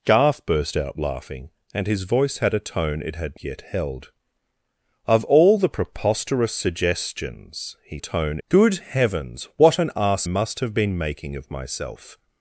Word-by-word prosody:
Garth 135 +6 +4
burst 75 - -1
out - - -3
laughing, 70 -1 -7 0.2
and 100 -2 -3
his 105 -3 -1
voice 130 +8 +1
had - - +1
a 105 - +2
tone 80 -6 -4
it 80 - -7
had 75 -4 -8
yet - - -9
held. 65 -2 -6 1.0
"Of 110 0 +4
all 180 +9 +7
the 185 -2 +3
preposterous 115 0 -1
suggestions!" 85 0 -3
he - - -12
tone. 75 -2 -4
"Good 195 +2 +6
heavens! 90 - -2
What 160 +1 +7
an 170 -3 +1
ass 100 -3 +1
must 100 +8 -2
have 120 -5 -3
been 105 -5 0
making 75 -3 -6
of 70 +1 -12
myself! 65 -4 -9
100 Hz, 155 wpm, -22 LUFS, 75-130 Hz, 1.0 s, all